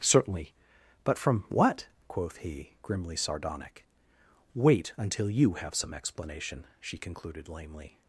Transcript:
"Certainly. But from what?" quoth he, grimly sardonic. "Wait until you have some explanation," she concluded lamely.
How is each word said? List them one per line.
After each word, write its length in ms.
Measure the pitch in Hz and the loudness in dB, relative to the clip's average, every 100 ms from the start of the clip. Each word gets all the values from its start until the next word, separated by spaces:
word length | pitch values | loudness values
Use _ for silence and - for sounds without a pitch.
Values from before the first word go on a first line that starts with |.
"Certainly. 520 | - 135 - 90 78 _ _ _ _ _ | 8 6 6 -6 -8 _ _ _ _ _
But 140 | - - | -2 2
from 280 | 147 113 - | 4 2 2
what?" 380 | - 262 262 - _ _ | 4 4 2 -12 _ _
quoth 300 | - 85 - | -4 -4 -6
he, 380 | 87 71 76 _ | -8 -8 -12 _
grimly 340 | - 98 85 | -4 -4 -4
sardonic. 720 | 80 - 76 78 76 - - _ _ _ _ _ _ _ | -4 -4 -4 -4 -6 -12 -18 _ _ _ _ _ _ _
"Wait 400 | 123 143 113 - - | 4 6 6 2 -4
until 320 | 101 - 101 | -4 -2 0
you 240 | 113 131 | 4 4
have 200 | 85 76 | 4 -6
some 200 | - 82 | -6 -6
explanation," 720 | 73 - - 80 76 - 69 - _ | -8 -10 -10 -10 -10 -10 -12 -16 _
she 180 | - 82 | -14 -10
concluded 500 | - 85 85 80 76 | -10 -10 -10 -12 -12
lamely. 500 | 80 78 78 76 _ | -12 -12 -14 -16 _